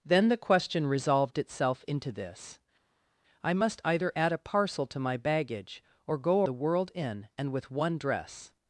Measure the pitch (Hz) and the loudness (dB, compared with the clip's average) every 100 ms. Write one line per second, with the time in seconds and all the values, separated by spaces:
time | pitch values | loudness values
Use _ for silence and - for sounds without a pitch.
0 | - 180 226 233 - 185 - 170 147 139 | 4 4 6 2 4 2 4 -2 0 0
1 | 151 139 139 - - - 131 127 - 147 | 2 2 2 -2 -6 0 0 0 -4 -4
2 | 139 104 92 87 - - _ _ _ _ | -4 -8 -10 -12 -18 -20 _ _ _ _
3 | _ _ _ _ 165 185 220 - 160 165 | _ _ _ _ -2 2 0 0 0 2
4 | 180 160 165 165 - 202 202 - 135 139 | 0 0 0 0 0 0 0 -2 -4 -2
5 | 131 127 147 156 127 110 95 - _ _ | -2 -2 0 0 -2 -6 -8 -18 _ _
6 | - 151 151 196 175 123 147 175 185 180 | -6 -2 2 2 2 0 0 0 -2 -4
7 | 135 101 104 - 139 131 - 131 165 165 | -6 -6 -10 -6 -4 -4 -4 -2 -2 0
8 | 139 107 - - - _ | 0 -2 -4 -16 -20 _